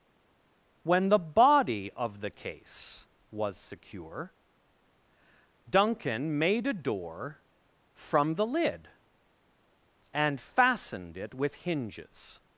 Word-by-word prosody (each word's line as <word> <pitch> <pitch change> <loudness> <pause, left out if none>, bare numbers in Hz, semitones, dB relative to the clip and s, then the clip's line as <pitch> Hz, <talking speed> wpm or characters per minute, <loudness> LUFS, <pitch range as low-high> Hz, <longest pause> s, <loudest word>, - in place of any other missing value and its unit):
When 180 +3 +3
the 210 +1 +7
body 170 - +5
of 115 -4 -6
the 105 -2 -6
case - - -12 0.2
was 105 -3 -4
secure, - - -13 1.4
Duncan 180 - +1
made 205 - +2
a 280 - +1
door 95 - -7 0.5
from 155 +1 0
the 210 +4 +1
lid 310 +4 -1 1.3
and 150 -2 +1
fastened 125 - +1
it 95 - -10
with 145 +5 -4
hinges. 145 - -7
150 Hz, 95 wpm, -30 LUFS, -, 1.4 s, the